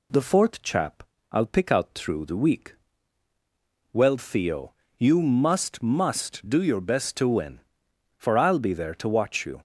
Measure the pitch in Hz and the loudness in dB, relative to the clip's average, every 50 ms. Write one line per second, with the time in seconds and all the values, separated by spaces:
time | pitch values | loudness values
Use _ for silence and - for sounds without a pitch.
0 | _ _ - 143 131 - - 190 214 226 - - _ - - 92 78 73 _ _ | _ _ 0 0 2 4 4 4 4 4 0 -8 _ -2 -2 -2 -2 -2 _ _
1 | - _ _ _ _ _ - 110 113 - - 185 185 - 131 95 - _ _ - | -20 _ _ _ _ _ -2 -2 -2 2 0 -2 2 2 2 2 2 _ _ -10
2 | - - 82 78 78 71 85 98 135 165 139 - _ - - _ _ _ _ _ | -6 -6 -4 -4 -4 -6 -4 0 0 0 0 -2 _ -20 -20 _ _ _ _ _
3 | _ _ _ _ _ _ _ _ _ _ _ _ _ _ _ _ _ _ - 110 | _ _ _ _ _ _ _ _ _ _ _ _ _ _ _ _ _ _ 2 4
4 | 127 135 139 123 - - - 110 87 85 78 71 65 - _ _ _ _ _ _ | 4 4 4 0 -6 -4 -4 -2 -2 -2 -4 -4 -8 -14 _ _ _ _ _ _
5 | 117 131 160 175 165 143 123 123 139 160 180 185 - - - - - 113 127 165 | 4 4 4 4 4 4 4 4 4 2 2 0 -2 -8 -8 -6 -2 -2 0 0
6 | 190 156 113 - - - - - - 104 127 165 190 165 120 98 90 90 120 135 | 0 -2 -2 -4 -8 -8 -12 -14 -6 -2 0 0 2 2 0 -2 -2 -2 -4 -2
7 | - - - - 131 123 120 101 78 71 65 64 _ _ _ _ _ _ _ _ | -4 -6 -4 -2 0 0 0 0 -2 -4 -12 -18 _ _ _ _ _ _ _ _
8 | _ _ _ _ - 120 110 120 147 180 190 156 113 98 90 82 82 80 82 - | _ _ _ _ -2 0 2 2 2 2 2 0 0 -2 -2 -4 -6 -8 -8 -6
9 | - 110 107 113 104 - - - - 76 67 - | -4 -2 0 0 -2 -2 -6 -8 -8 -8 -12 -12